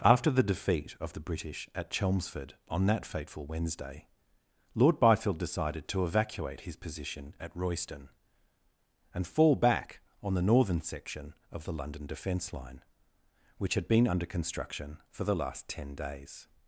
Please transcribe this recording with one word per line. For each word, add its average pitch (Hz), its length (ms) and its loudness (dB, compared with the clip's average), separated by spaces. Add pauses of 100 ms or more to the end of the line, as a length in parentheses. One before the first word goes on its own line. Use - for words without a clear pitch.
After 123 280 6
the 131 100 6
defeat 92 580 0
of 80 140 -6
the 80 60 -8
British 78 560 -8
at 87 160 -6
Chelmsford 90 640 -2 (120)
on 92 200 2
that 107 180 0
fateful 76 400 -8
Wednesday, 76 640 -6 (680)
Lord 147 260 4
Byfield 107 380 6
decided 78 500 -4
to 95 160 0
evacuate 85 580 -2
his 85 140 -10
position 73 640 -10
at - 160 -10
Royston 85 540 -4 (1040)
and 92 140 -2
fall 156 280 6
back 113 460 0 (220)
on 98 100 -2
the 90 140 2
northern 104 340 6
section 73 540 -10 (160)
of 78 140 -10
the 87 80 -4
London 73 340 -6
defence 90 440 -2
line, 65 300 -10 (760)
which 98 160 -2
had 90 120 -2
been 113 200 6
under 87 200 2
construction 76 760 -6 (120)
for - 140 -6
the 98 100 2
last 69 320 -4
ten 71 280 -10
days. 71 520 -10 (200)